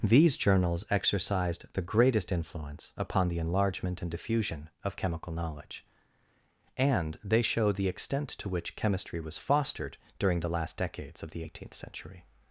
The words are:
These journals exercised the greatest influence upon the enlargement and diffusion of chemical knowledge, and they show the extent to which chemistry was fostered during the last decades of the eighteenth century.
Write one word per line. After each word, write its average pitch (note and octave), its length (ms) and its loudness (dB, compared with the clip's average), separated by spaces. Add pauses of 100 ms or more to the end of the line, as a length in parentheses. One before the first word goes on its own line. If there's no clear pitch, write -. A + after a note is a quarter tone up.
These C3+ 320 6
journals F2+ 540 4
exercised F#2 840 0
the F#2+ 80 0
greatest A2+ 500 2
influence D#2 680 -4
upon G2 300 2
the E2+ 100 0
enlargement F2+ 640 0
and F2 80 -4
diffusion E2 640 -2 (120)
of G2 120 -4
chemical E2+ 360 -4
knowledge, E2 540 -6 (920)
and G#2+ 480 2
they A2 200 2
show A2 280 2
the G2 160 0
extent C#3 420 -2
to - 200 -6
which F2+ 260 -2
chemistry F#2+ 440 -2
was D#2 180 -6
fostered C#3 600 0 (200)
during F2+ 220 2
the E2 100 -2
last E2 260 -2
decades D#2 460 -6
of D#2 100 -10
the E2 120 -6
eighteenth - 340 -10
century. - 520 -12 (260)